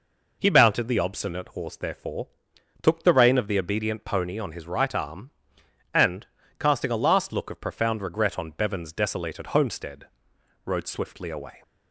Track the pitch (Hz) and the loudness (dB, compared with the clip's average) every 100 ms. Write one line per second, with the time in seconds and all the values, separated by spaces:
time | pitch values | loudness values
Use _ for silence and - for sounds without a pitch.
0 | _ _ _ _ 196 151 117 113 117 113 | _ _ _ _ 4 6 6 4 0 2
1 | 92 101 95 87 92 95 82 - 85 78 | 0 -2 -6 -6 -6 -8 -8 -6 -8 -6
2 | 80 80 127 _ _ _ _ _ - 165 | -8 -6 -8 _ _ _ _ _ 0 4
3 | - 135 123 131 104 101 90 107 107 110 | 4 6 6 6 2 -2 0 -2 -2 -4
4 | - 101 90 101 95 82 80 92 135 98 | -2 -2 -2 -4 -6 -8 -6 -2 -2 -2
5 | 76 82 127 _ _ _ _ _ _ 170 | -6 -10 -14 _ _ _ _ _ _ 2
6 | 110 92 - _ _ _ 151 135 123 113 | 2 0 -12 _ _ _ 0 0 0 0
7 | 139 190 - 107 - - 101 - 113 110 | 2 2 0 -6 -6 -8 -8 -2 -2 0
8 | 95 90 104 - 82 - 107 95 80 - | -4 0 0 0 -8 -4 -2 -2 -6 -4
9 | 104 95 85 78 - 147 131 - 76 71 | -4 -2 -6 -8 -2 0 0 -4 -10 -12
10 | - _ _ _ _ _ - 90 - - | -20 _ _ _ _ _ -4 -4 -4 -6
11 | 101 - 87 78 71 - _ _ _ | -6 -6 -8 -8 -10 -16 _ _ _